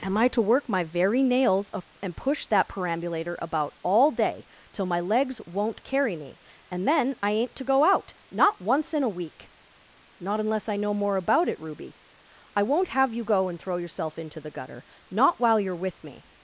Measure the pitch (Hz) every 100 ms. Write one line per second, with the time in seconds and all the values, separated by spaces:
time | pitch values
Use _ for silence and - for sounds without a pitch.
0 | 190 202 247 247 202 262 - 190 165 170
1 | 190 247 262 254 254 190 202 190 - -
2 | 185 170 269 294 - 202 - 202 180 165
3 | 170 165 165 175 165 160 147 - 180 208
4 | 294 240 190 95 - - - - 185 175
5 | 175 226 262 254 - 180 214 - - 269
6 | 262 165 139 - - - - 180 202 320
7 | 254 269 208 214 247 - 254 269 320 381
8 | - - - 190 330 - 185 277 302 302
9 | 254 180 160 - - - - - - -
10 | - - 185 214 214 214 - 202 208 208
11 | 202 196 180 269 320 175 160 156 139 -
12 | - - - - - 208 208 302 381 285
13 | 262 226 214 196 185 170 - 180 175 -
14 | 160 - 160 156 151 143 131 131 - -
15 | - 190 285 - 233 220 190 175 185 -
16 | 151 - - -